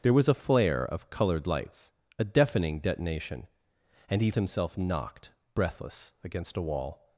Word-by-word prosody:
There 125 -2 +6
was 140 +1 +7
a 145 - +8
flare 110 - +4
of 65 - -6
colored 90 -8 +1
lights, - - -4 0.2
a - - +2
deafening 100 - +3
detonation 80 0 -4 0.6
and 100 +2 +3
he 110 - +4
himself 95 -4 -1
knocked 90 -1 -4 0.2
breathless 60 - -3
against - - -7
a 90 - -1
wall. 70 -4 -5
90 Hz, 150 wpm, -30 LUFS, 80-110 Hz, 0.6 s, a